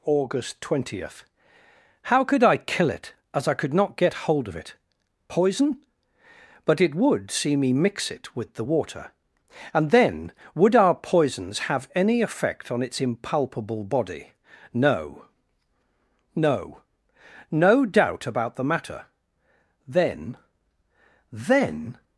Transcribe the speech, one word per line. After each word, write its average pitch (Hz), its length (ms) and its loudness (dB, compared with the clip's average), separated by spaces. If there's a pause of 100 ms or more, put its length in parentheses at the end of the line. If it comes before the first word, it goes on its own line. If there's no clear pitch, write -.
August 139 560 -2
twentieth. 104 600 -6 (800)
How 262 200 2
could 254 200 2
I 175 140 6
kill - 320 0
it, - 240 -8 (200)
as 139 140 -2
I 151 60 0
could 135 200 -4
not 196 240 0
get - 280 0
hold 143 220 0
of 85 80 -10
it? - 200 -14 (520)
Poison? 202 500 0 (880)
But 156 160 2
it 156 140 2
would 165 340 0
see - 260 -2
me 139 160 2
mix 165 380 0
it - 260 -14
with 113 200 -8
the 113 80 -8
water; 120 500 -4 (640)
and 156 180 0
then, 113 400 2 (240)
would 208 180 4
our 190 220 6
poisons 117 720 0
have 131 280 -4
any 220 260 2
effect - 500 -4
on 123 100 -2
its 127 200 -6
impalpable 120 840 -4
body? 98 460 -4 (440)
No... 101 520 -2 (1080)
no... 117 480 -2 (720)
no 196 340 4
doubt 165 400 0
about 117 300 -4
the 131 100 -4
matter... 151 400 -6 (800)
Then? 127 520 -2 (960)
then? 123 640 0 (200)